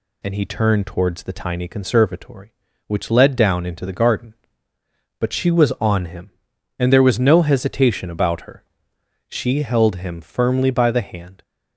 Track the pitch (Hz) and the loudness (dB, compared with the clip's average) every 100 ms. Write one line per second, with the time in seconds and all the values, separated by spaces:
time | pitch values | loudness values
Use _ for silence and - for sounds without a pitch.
0 | _ _ 101 98 101 - 110 107 98 - | _ _ -6 -4 -6 -2 0 2 -2 -2
1 | 92 87 - - 90 87 87 107 95 120 | -2 -2 -10 -8 -6 -6 -6 -8 0 2
2 | 107 - - - 101 _ _ _ _ 104 | 2 0 -12 -20 -20 _ _ _ _ -6
3 | - 117 139 123 104 90 87 82 92 92 | 0 4 4 4 2 2 -4 -6 -8 0
4 | 117 107 117 _ _ _ _ _ _ _ | 0 0 -6 _ _ _ _ _ _ _
5 | _ _ 110 - 175 170 135 - 110 98 | _ _ -6 -2 0 4 2 2 0 0
6 | 87 87 90 _ _ _ _ - 127 135 | -2 -10 -16 _ _ _ _ -2 2 4
7 | 131 101 131 170 151 135 135 - 131 107 | 4 2 4 4 4 0 -2 0 0 0
8 | 90 85 87 85 - - _ _ _ _ | -8 -2 -2 -2 -8 -20 _ _ _ _
9 | _ _ _ - 123 139 117 120 110 95 | _ _ _ -6 -2 -2 0 2 2 0
10 | 92 85 - - 123 131 131 123 120 120 | -8 -10 -8 -2 0 2 0 2 0 0
11 | - 85 87 95 _ _ _ | -4 -12 -16 -20 _ _ _